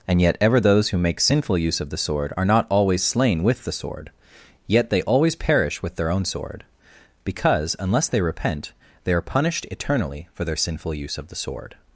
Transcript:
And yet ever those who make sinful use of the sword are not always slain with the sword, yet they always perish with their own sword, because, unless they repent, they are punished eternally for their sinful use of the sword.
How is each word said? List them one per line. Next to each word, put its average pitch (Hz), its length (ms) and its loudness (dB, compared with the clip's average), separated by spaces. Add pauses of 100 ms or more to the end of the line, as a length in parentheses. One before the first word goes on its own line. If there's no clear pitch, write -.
And 90 140 4
yet 85 200 4
ever 113 180 6
those 104 300 4
who 95 80 0
make 87 220 0
sinful 139 380 2
use 82 220 0
of 71 100 -6
the 82 80 -6
sword 73 380 -4
are 92 100 0
not 107 240 4
always 98 340 2
slain 110 400 0
with 120 220 0
the - 60 -4
sword, - 400 -10 (560)
yet 113 220 2
they 95 140 2
always 147 320 2
perish 107 460 0
with 85 140 -6
their 82 160 -2
own 92 140 0
sword, - 400 -8 (580)
because, 85 560 0
unless 104 280 0
they 110 140 0
repent, 82 520 -4 (300)
they 90 100 0
are 85 80 2
punished 160 500 -2
eternally 80 600 -4
for 85 120 -6
their 78 100 -2
sinful 80 380 -4
use 71 240 -6
of 73 120 -12
the - 60 -14
sword. - 400 -10 (200)